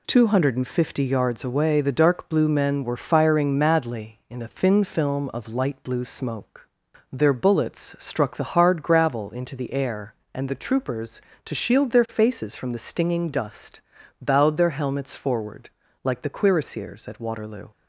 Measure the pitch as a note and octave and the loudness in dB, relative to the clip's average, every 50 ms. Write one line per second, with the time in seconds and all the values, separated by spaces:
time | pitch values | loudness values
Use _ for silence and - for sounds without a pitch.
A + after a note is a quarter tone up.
0 | _ - - B3 A#3+ G#3+ G#3 F#3+ D#3 C#3 A2+ B2 B2+ - - - - - - - | _ 2 4 4 4 6 4 4 4 2 2 0 -4 -2 0 -2 -2 0 0 -2
1 | C#3 B2+ C3+ C3 B2+ B2 A#2+ - - B2+ B2 C#3+ D#3 D#3 D3+ D3+ C3+ C#3+ B2+ E3 | 0 0 0 0 0 0 -2 -4 -6 -4 -2 0 0 2 2 2 0 0 2 4
2 | D#3+ E3+ F3+ - - _ D#3+ D#3 D#3 D#3 D3+ D3 C#3+ C#3+ C#3+ C#3+ C3 A#2 B2 A#2+ | 4 4 4 0 -6 _ 0 2 2 2 2 2 2 0 0 -2 -2 -4 -6 -6
3 | - - E3+ D#3 D#3+ D#3+ D#3 D3+ D3 C#3+ C#3 C#3+ D3+ D#3 E3 D#3+ B2 A#2+ A#2+ A2+ | -2 2 4 4 4 4 4 2 2 2 2 2 2 2 2 2 0 -2 -8 -8
4 | G#2+ A2 - _ _ _ B2+ A#2+ A#2 - _ - - F#3+ G3 G#3 G3+ - - F3 | -10 -12 -16 _ _ _ -10 -10 -10 -10 _ 0 2 4 4 4 2 0 0 0
5 | D3 C#3+ C#3+ C#3+ C#3+ C3+ - A#2+ A2 A2+ A2 B2 C3 C#3 C#3+ _ _ B2+ B2+ B2 | 0 0 0 -2 -4 -4 -6 -8 -8 -4 -2 -2 0 -2 -2 _ _ -4 -2 -2
6 | B2 - - - C3+ A#2+ A#2 G#2+ - _ _ - - _ _ _ _ _ _ - | -2 -6 -6 -6 -6 -6 -6 -8 -10 _ _ -20 -20 _ _ _ _ _ _ -20
7 | _ _ - B2 D3+ C#3+ C3+ B2 - G3 G#3 E3 A#2+ - _ - - - - - | _ _ -2 2 2 2 2 4 4 4 4 4 0 -2 _ -12 -16 -16 -16 -14
8 | - - - - D3 C3 - - C3+ - - F3 F3 F3+ F3+ D#3+ - - E3 E3 | -14 -8 0 0 0 0 0 -8 -8 0 4 4 4 4 4 0 2 2 4 4
9 | E3 D#3+ B2 A2+ G2+ G2+ F#2 B2 B2+ - C3+ A2+ B2+ - - C3+ C3+ B2 A2 G#2+ | 4 2 -2 -4 -8 -8 -8 -10 -8 -8 -8 -8 -8 -4 -4 -4 -2 -2 -4 -6
10 | G#2 G2+ _ _ _ _ - C3 C3+ B2+ C3+ - - - C4 C4+ C4 - A#2+ A2+ | -10 -12 _ _ _ _ -8 -6 -4 -4 -6 -8 -2 -2 -2 0 0 -2 -6 -6
11 | A2+ A2+ - - _ _ - _ _ - - - - - A#3+ C4+ C#4+ A#3+ - B3 | -6 -8 -12 -20 _ _ -20 _ _ -8 -6 -6 0 2 2 2 2 4 4 2
12 | A#3 - - - A3 B3 B3 - - G2+ - - - B2+ A#2+ A#2 - - - - | 2 2 2 2 2 2 2 -2 -8 -8 -8 -6 -6 -6 -6 -6 -8 -6 -2 -2
13 | E3 F3 F3 E3+ E3+ D#3+ C3 C#3 A2 G#2 - - - - - - _ _ _ - | 0 0 0 0 -2 -2 -2 -4 -4 -4 -10 -16 -20 -20 -20 -20 _ _ _ -20
14 | - - _ _ B2 B2+ C3+ C#3 D3 D3+ D3+ D3+ F3 E3+ C#3 C#3 D3+ C#3 C#3 C#3 | -20 -20 _ _ -2 2 4 4 4 4 4 2 0 0 0 -2 -2 -2 -2 -4
15 | C3+ - - - - C#3 B2 A2+ G#2+ G#2+ G2 - - - _ _ _ _ _ _ | -6 -8 -14 -6 -2 -2 -2 -2 -4 -6 -12 -14 -20 -20 _ _ _ _ _ _
16 | _ C3 B2+ - - C#3 - - - G3 F#3+ E3 C#3+ - - A2+ G2 F2 F#2+ A2+ | _ -2 -2 -2 -6 -10 -4 2 2 2 4 2 0 -2 -8 -8 -8 -10 -12 -14
17 | - - A2 - A#2 A2+ A2+ G#2+ G#2+ G#2+ G#2+ F#2+ F#2+ G#2 _ _ _ | -14 -14 -12 -8 -6 -6 -6 -6 -8 -10 -10 -12 -14 -16 _ _ _